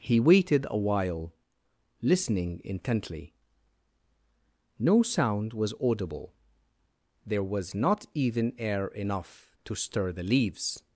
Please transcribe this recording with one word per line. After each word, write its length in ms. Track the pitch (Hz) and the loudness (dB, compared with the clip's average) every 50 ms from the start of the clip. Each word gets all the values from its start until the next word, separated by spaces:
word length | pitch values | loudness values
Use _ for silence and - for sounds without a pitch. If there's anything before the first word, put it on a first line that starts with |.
| - | 0
He 160 | - 117 117 | 2 2 4
waited 460 | 117 151 185 196 180 - 151 139 139 - | 8 8 6 6 6 4 0 0 0 -2
a 80 | - 107 | -4 -2
while, 520 | 101 104 101 101 95 92 85 82 80 82 _ _ _ _ _ _ _ _ _ _ _ _ _ _ | 0 2 2 2 0 0 -2 -4 -8 -10 _ _ _ _ _ _ _ _ _ _ _ _ _ _
listening 580 | - 127 180 180 - - 107 92 87 87 87 85 - | 2 2 2 2 2 -2 -2 -2 -2 -4 -6 -8 -8
intently. 720 | - 98 92 - - 117 107 - - 87 78 80 - _ _ _ _ _ _ _ _ _ _ _ _ _ _ _ _ _ _ _ _ _ _ _ _ _ _ _ _ _ - | -8 -8 -6 -2 -2 -2 -2 -2 -6 -10 -10 -12 -14 _ _ _ _ _ _ _ _ _ _ _ _ _ _ _ _ _ _ _ _ _ _ _ _ _ _ _ _ _ 0
No 240 | 107 156 202 233 226 | 2 4 4 4 4
sound 500 | - - - 139 113 104 104 107 110 117 | 2 0 0 2 2 0 -2 -4 -6 -2
was 220 | 107 107 101 - - | -2 -2 -2 -2 -2
audible: 540 | - 123 117 101 98 82 76 71 67 - _ _ _ _ _ _ _ _ _ _ _ _ _ _ _ _ _ _ _ | 0 0 0 0 -2 -6 -6 -10 -10 -14 _ _ _ _ _ _ _ _ _ _ _ _ _ _ _ _ _ _ _
there 200 | 104 107 101 98 | -2 -2 -2 0
was 320 | 95 101 101 90 85 - | 0 -2 -4 -4 -4 -4
not 320 | 101 123 170 208 - - _ _ | 0 0 0 0 0 -4 _ _
even 380 | 151 135 123 113 120 113 120 - | -2 0 0 0 0 -2 -2 -2
air 300 | - 113 107 104 98 98 | -4 -4 -2 -2 -2 -2
enough 680 | - - 101 98 101 101 95 87 - - - - _ _ _ _ | -4 -4 -4 -2 -2 -2 -2 -4 -8 -18 -20 -20 _ _ _ _
to 100 | - 107 | -8 -6
stir 360 | - - - - 110 95 92 | -6 -6 -4 -2 -2 -2 -2
the 120 | 85 87 87 | -4 -4 -2
leaves. 580 | 95 120 139 123 98 - - - - - - _ _ _ | 0 2 2 2 0 -2 -6 -8 -8 -8 -10 _ _ _